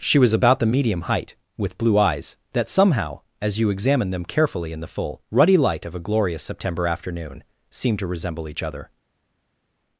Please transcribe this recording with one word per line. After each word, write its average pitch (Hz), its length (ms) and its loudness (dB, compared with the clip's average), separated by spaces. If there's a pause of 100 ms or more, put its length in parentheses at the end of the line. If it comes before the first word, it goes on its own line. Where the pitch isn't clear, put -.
She - 140 2
was 123 160 6
about 120 240 4
the 113 160 0
medium 120 280 0
height, 90 340 -4 (220)
with 98 200 -4
blue 110 220 2
eyes, 82 360 0 (180)
that 120 140 0
somehow, 120 520 2 (200)
as 104 200 -2
you 110 100 2
examined 101 420 0
them 90 140 -4
carefully 87 480 -2
in 78 60 -8
the 78 140 -10
full, 78 280 -6 (100)
ruddy 165 280 4
light 92 260 0
of 85 100 -8
a 87 60 -6
glorious 95 420 -2
September 87 460 -2
afternoon, 85 560 -6 (280)
seemed 113 280 0
to 95 80 -4
resemble 85 400 -4
each 76 140 -8
other. 73 300 -8 (1080)